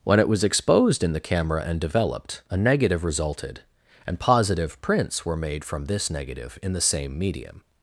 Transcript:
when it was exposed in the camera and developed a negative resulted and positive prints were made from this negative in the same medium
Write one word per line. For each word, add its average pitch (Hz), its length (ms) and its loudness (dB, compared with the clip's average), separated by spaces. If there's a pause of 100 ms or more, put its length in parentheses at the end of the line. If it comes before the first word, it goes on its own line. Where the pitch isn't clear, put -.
when 101 160 4
it 107 80 4
was 104 160 2
exposed 165 600 4
in 85 100 0
the 78 60 -4
camera 80 440 -2
and 82 160 -4
developed 78 680 -2
a 95 80 -2
negative 107 460 2
resulted 76 580 -4 (460)
and 87 120 -4
positive 95 640 2
prints - 440 -2
were 82 120 -2
made 76 280 -4
from 73 200 -6
this 101 240 -4
negative 65 540 -8
in 95 100 -2
the 90 80 -2
same 71 380 -2
medium 92 440 -6 (200)